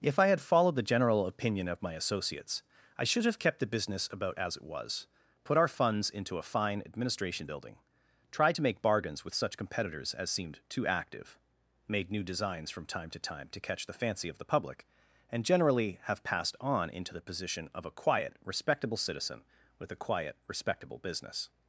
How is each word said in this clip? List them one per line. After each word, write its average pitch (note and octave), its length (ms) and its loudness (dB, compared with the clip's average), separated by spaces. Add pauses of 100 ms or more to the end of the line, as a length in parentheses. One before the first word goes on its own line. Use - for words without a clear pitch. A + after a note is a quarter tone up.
If D3 160 4
I F#3+ 100 8
had F#3+ 140 6
followed F3 340 6
the B2+ 60 4
general A2+ 460 6
opinion G2 400 0
of F2 140 -2
my E2+ 120 -4
associates - 680 -4 (340)
I - 60 0
should - 200 2
have A3+ 140 2
kept - 220 2
the B2+ 80 0
business G#2 440 -2
about F#2+ 260 -4
as F2+ 200 -2
it - 60 -16
was, C2 440 -6 (360)
put D3 140 2
our E3 100 6
funds G#2+ 420 2
into F#2+ 300 -4
a - 80 -8
fine G#2 380 0
administration B2 640 -4
building, C#2 340 -10 (520)
tried D#3+ 260 2
to E3 80 -2
make A#2+ 220 2
bargains G#2 420 2
with - 100 -10
such - 220 -2
competitors F2+ 580 -4
as F2+ 160 -4
seemed E2+ 380 -4
too - 180 -2
active, - 520 -4 (500)
made G2 220 0
new G#2 120 0
designs F2+ 480 -4
from E2 160 -10
time D#2+ 240 -8
to - 80 -12
time C#2+ 300 -8
to - 120 -12
catch - 260 -6
the - 140 -12
fancy G#2+ 280 -2
of D2+ 100 -10
the - 60 -10
public, E2+ 420 -2 (440)
and A#2 140 -2
generally C3 580 4
have - 220 -2
passed - 360 -2
on B2 300 0
into F2+ 220 -8
the - 140 -10
position F2 480 -6
of E2 120 -8
a D#2+ 40 -6
quiet, G#2+ 540 0
respectable A2+ 540 0
citizen - 440 -4 (360)
with - 120 -10
a - 60 -8
quiet, E2 400 -2 (100)
respectable - 520 -4
business. - 520 -6 (180)